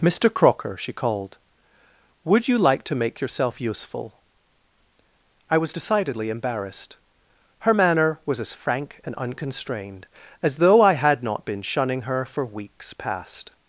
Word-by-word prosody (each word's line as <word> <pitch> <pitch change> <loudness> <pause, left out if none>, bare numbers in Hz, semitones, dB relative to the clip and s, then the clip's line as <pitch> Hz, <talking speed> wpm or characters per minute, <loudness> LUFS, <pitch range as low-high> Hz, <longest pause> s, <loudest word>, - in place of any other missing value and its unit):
"Mister 175 +7 +4
Crocker," - - +3
she - - -6
called, 100 -5 -4 0.9
"would 215 +8 +4
you 250 -2 +4
like 135 - +4
to 150 - -3
make 115 0 -3
yourself 130 -2 -2
useful?" 115 -3 -7 1.3
I 160 - +4
was 160 0 -3
decidedly 140 - -1
embarrassed. 110 -4 -6 0.7
Her 225 0 +6
manner 160 -5 +3
was 140 -4 -2
as 110 - -6
frank 140 +4 -4
and - - -8
unconstrained 125 - -8 0.3
as 145 -4 0
though 185 +7 +8
I 200 -3 +8
had 145 -3 +3
not 105 -3 -4
been 100 -1 -6
shunning 130 +3 -1
her 130 0 -2
for 135 +2 -5
weeks 105 -3 -11
past. - - -8
135 Hz, 145 wpm, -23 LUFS, 115-165 Hz, 1.3 s, though